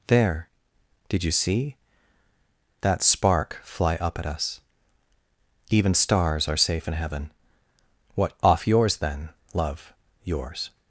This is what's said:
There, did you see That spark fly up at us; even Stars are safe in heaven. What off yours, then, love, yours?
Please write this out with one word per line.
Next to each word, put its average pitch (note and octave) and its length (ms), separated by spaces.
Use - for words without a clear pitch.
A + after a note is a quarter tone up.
There, G2 420
did F2+ 160
you E2 80
see B2 460
That F#2+ 220
spark - 600
fly E2+ 340
up E2+ 200
at - 80
us; - 340
even G2+ 240
Stars E2+ 540
are D2+ 100
safe E2 300
in E2+ 80
heaven. D2+ 340
What G2 260
off F2 260
yours, A2 300
then, D2+ 320
love, D#2 400
yours? C#2+ 480